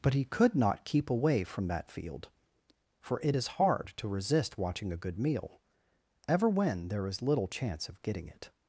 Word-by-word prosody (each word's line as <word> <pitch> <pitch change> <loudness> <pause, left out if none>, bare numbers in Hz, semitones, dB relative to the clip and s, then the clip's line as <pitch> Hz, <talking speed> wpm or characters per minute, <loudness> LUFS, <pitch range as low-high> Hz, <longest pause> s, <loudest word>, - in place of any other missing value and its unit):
But 140 - +3
he 135 0 +2
could 230 - +4
not 110 -7 +2
keep 150 -1 +1
away 130 -2 +3
from 90 +2 -5
that 85 -2 -5
field, - - -10 0.7
for - - -3
it 145 -2 +2
is 125 -2 +1
hard 190 0 +2
to 110 - -5
resist 105 +8 0
watching 90 0 -3
a 85 - -5
good 90 +1 -7
meal, 140 0 -2 0.7
ever 180 +9 +5
when 190 - +1
there 100 0 -3
is 95 +4 -5
little 135 -7 +2
chance 95 - -5
of 95 - -18
getting 90 -6 -5
it. 75 - -16
115 Hz, 195 wpm, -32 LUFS, 95-150 Hz, 0.7 s, ever